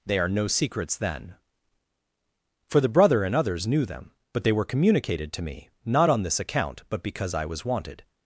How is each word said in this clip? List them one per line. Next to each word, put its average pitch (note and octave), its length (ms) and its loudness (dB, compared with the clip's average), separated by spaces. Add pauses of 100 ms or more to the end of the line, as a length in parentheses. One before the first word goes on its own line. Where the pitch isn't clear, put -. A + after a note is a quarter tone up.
They G2+ 140 0
are F2+ 100 2
no G#2 180 0
secrets - 500 -2
then; F2 380 -6 (1300)
for D3 140 4
the C3 80 0
brother, C#3 340 6
and F#2+ 120 0
others, G2 320 0
knew C#3 180 0
them; D2 260 -12 (220)
but A#2 100 -4
they A2+ 80 4
were G#2+ 140 2
communicated B2 680 0
to - 80 -8
me, D#2 280 -8 (160)
not C#3+ 240 4
on A#2 140 2
this E2+ 160 -2
account, F2+ 500 -4
but G2+ 140 -4
because F#2+ 300 -4
I D#2 120 -2
was E2 200 -8
wanted. G2+ 380 -6 (220)